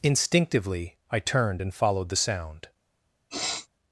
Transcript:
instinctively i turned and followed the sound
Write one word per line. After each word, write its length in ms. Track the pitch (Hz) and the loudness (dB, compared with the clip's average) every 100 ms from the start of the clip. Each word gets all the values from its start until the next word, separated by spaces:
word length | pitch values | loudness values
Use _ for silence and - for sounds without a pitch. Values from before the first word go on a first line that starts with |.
instinctively 920 | 147 139 - 175 165 120 95 90 85 _ _ | 2 2 4 2 4 0 0 -4 -6 _ _
i 80 | 113 | -2
turned 420 | - 131 110 92 | 0 2 2 0
and 140 | 95 | -4
followed 360 | - 110 98 90 | 0 0 2 -2
the 80 | 95 | -2
sound 520 | - 95 80 80 - _ _ _ _ _ _ - - - - _ _ | -2 -2 -6 -14 -20 _ _ _ _ _ _ -8 -6 -8 -12 _ _